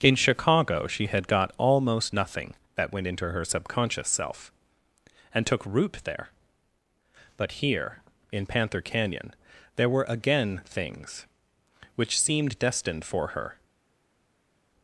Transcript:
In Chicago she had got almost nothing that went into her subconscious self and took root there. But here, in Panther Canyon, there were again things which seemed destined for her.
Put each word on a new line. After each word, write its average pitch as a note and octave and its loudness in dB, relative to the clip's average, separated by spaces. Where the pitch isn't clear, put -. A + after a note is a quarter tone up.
In C3+ 8
Chicago C#3 4
she - -2
had G2 -2
got F#2 2
almost B2 2
nothing G2 -2
that - -2
went F#2+ -4
into F2+ -4
her E2+ -2
subconscious - -2
self - -6
and A2+ 2
took - 0
root C3 0
there. - -6
But - -4
here, G2 -2
in G2+ -4
Panther G#2+ -2
Canyon, - -4
there A#2+ 2
were C3 2
again A2+ 0
things - -8
which - 0
seemed D3+ 0
destined F2 -2
for D#2 -2
her. - -8